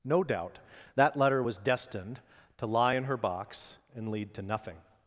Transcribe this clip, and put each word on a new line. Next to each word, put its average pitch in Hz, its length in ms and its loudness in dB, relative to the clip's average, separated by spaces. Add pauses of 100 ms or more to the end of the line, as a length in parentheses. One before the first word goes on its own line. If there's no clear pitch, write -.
No 165 200 2
doubt 92 360 -4 (360)
that 143 200 6
letter 135 280 4
was 117 160 -2
destined 110 640 -4 (360)
to 120 100 -6
lie 120 280 4
in 131 120 0
her 131 120 -2
box 98 600 -6 (160)
and 110 160 -6
lead 107 260 -4
to 110 60 -10
nothing. 98 360 -6 (280)